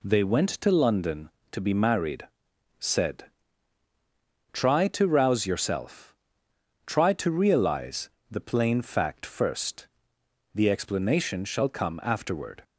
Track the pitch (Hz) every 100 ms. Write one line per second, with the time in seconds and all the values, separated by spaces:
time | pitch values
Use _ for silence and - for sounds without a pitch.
0 | 101 104 98 117 190 - 202 180 127 104
1 | 85 76 78 _ _ - 101 98 110 110
2 | 80 67 - _ _ _ _ _ - -
3 | 82 - - _ _ _ _ _ _ _
4 | _ _ _ _ _ - 131 147 190 -
5 | 196 151 131 123 95 87 - 80 60 -
6 | - _ _ _ _ _ _ _ - -
7 | 175 190 175 165 202 156 90 71 64 -
8 | - _ _ - - 120 117 120 120 -
9 | 80 - - - 101 - - - - _
10 | _ _ _ _ _ 104 104 98 - 98
11 | 98 165 - 92 98 - 135 - 87 82
12 | 117 113 - 82 58 50 _